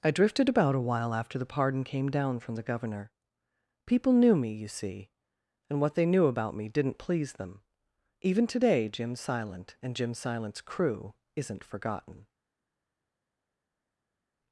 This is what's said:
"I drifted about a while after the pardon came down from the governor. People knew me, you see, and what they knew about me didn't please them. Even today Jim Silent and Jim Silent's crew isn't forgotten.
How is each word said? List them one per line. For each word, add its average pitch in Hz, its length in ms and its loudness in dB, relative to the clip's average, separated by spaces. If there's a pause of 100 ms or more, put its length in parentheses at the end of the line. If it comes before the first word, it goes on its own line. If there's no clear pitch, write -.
"I 160 60 4
drifted 214 400 4
about 180 240 4
a 131 80 0
while 117 320 0
after 113 240 -4
the 127 80 -2
pardon 135 380 0
came 135 260 -2
down 135 300 -2
from 117 160 -8
the 113 80 -6
governor. 110 480 -6 (760)
People 247 280 2
knew 240 220 8
me, 120 160 0
you 107 160 -8
see, 95 440 -10 (580)
and 147 100 0
what 147 140 2
they 170 140 4
knew 180 180 6
about 117 300 0
me 107 140 -8
didn't 135 280 0
please 160 360 -2
them. 95 280 -12 (600)
Even 190 260 4
today 202 420 2
Jim 117 260 -6
Silent 107 680 -6
and 127 140 -6
Jim 120 180 -2
Silent's 117 480 -6
crew - 520 -4 (220)
isn't 120 280 -8
forgotten. 104 640 -8 (2250)